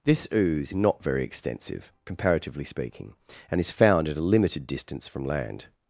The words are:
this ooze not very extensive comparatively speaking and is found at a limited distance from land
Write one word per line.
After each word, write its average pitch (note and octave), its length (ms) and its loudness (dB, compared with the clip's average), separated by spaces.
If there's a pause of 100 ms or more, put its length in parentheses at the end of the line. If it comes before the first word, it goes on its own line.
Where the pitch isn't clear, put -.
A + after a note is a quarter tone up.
this D3+ 300 2
ooze D#2+ 400 2
not G2 300 2
very C2+ 220 0
extensive - 640 -8 (140)
comparatively D#2+ 580 -2
speaking A1+ 520 -8 (360)
and F2 80 0
is F2 140 0
found F2+ 340 6
at D2+ 100 -4
a D#2 40 -4
limited F2+ 440 2
distance - 440 -8
from C2+ 160 -8
land B1 420 -6 (220)